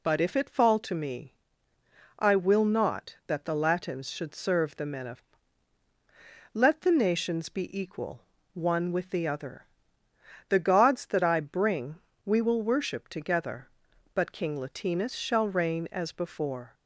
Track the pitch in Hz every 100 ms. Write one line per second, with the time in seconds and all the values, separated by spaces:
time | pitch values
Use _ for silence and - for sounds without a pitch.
0 | 165 156 170 - 277 - 233 220 - 170
1 | 147 123 127 _ _ _ _ _ _ _
2 | - - 208 196 180 208 214 220 196 98
3 | - - - 147 - 156 156 175 - 131
4 | 135 - 156 - - 175 156 - 147 139
5 | 127 123 _ _ _ _ _ _ _ _
6 | _ _ - - - 214 254 311 370 330
7 | 196 170 - 165 160 190 - 196 185 -
8 | 98 - _ _ _ 180 165 170 175 180
9 | 180 180 165 147 135 - _ _ _ _
10 | _ _ - - _ 190 180 190 247 262
11 | - 196 175 165 147 180 214 165 127 160
12 | _ _ 196 220 226 233 214 269 - 120
13 | _ 160 151 170 131 120 - _ _ _
14 | _ - 170 - 165 147 131 - 185 175
15 | 240 - - 226 214 185 165 165 165 -
16 | 165 - 175 - 147 127 120 _